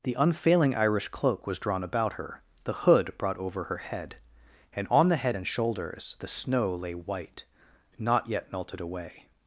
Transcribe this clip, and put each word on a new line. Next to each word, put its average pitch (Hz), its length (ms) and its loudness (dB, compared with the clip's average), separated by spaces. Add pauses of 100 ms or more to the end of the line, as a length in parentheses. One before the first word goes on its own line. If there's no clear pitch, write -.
The 123 120 -2
unfailing 160 600 4
Irish 107 340 2
cloak - 360 0
was 95 140 -2
drawn 95 240 -2
about 107 300 -2
her, - 280 -10 (220)
the 113 100 -4
hood 127 440 4
brought 95 200 -2
over 95 280 -6
her 92 120 -6
head, - 380 -10 (580)
and 101 160 -4
on 147 180 6
the 175 80 4
head 123 200 -2
and 92 120 -6
shoulders 104 760 -4
the - 80 -8
snow 120 480 0
lay 87 180 -6
white, 87 520 -8 (520)
not 117 300 0
yet 107 240 -4
melted 92 280 -6
away. 87 480 -8 (180)